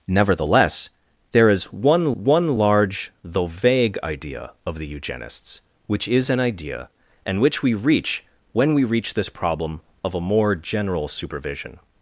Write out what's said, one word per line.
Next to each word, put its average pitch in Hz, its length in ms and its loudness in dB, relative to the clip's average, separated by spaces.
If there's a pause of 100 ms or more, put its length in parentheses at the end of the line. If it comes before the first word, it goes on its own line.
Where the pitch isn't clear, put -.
Nevertheless, 95 800 2 (420)
there 113 180 6
is 98 220 0
one 143 440 2
one 139 440 2
large, 104 540 2 (120)
though 87 240 -2
vague, 117 560 2
idea 71 480 -8 (140)
of 82 120 -4
the 78 100 -8
Eugenists, 64 760 -8 (260)
which 104 200 -2
is 127 220 2
an 127 100 0
idea, 78 500 -6 (360)
and 95 160 0
which 151 220 2
we 127 100 2
reach 110 500 0 (280)
when 139 220 2
we 143 100 2
reach 113 300 -2
this 101 160 -2
problem 80 520 -4 (220)
of 90 100 -2
a 90 80 -2
more 104 340 2
general 90 520 -4
supervision. 71 680 -8 (240)